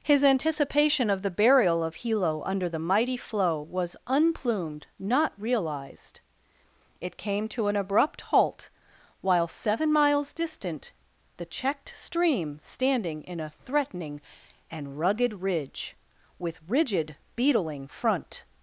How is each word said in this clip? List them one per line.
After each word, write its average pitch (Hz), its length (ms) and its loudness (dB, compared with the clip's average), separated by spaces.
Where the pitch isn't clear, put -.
His 285 200 4
anticipation 285 880 2
of 190 100 0
the 196 80 0
burial 202 540 4
of 160 100 -4
Hilo 190 480 0
under 185 260 -2
the 165 140 -4
mighty 220 360 0
flow 180 440 -2
was 170 380 -4
unplumed 240 800 0
not 240 400 0
realized. 170 840 -4
It 180 160 -6
came 208 320 -2
to 208 180 -2
an 208 80 0
abrupt 202 460 2
halt - 480 2
while 175 280 2
seven 233 420 0
miles 294 400 2
distant, 190 640 -6
the - 80 -6
checked - 520 -6
stream 208 680 0
standing 214 600 -2
in 170 160 -6
a 151 100 -6
threatening 175 680 -4
and 143 260 -8
rugged 208 460 0
ridge, 170 540 -4
with 170 300 -6
rigid, 208 480 0
beetling 165 540 0
front. - 560 -2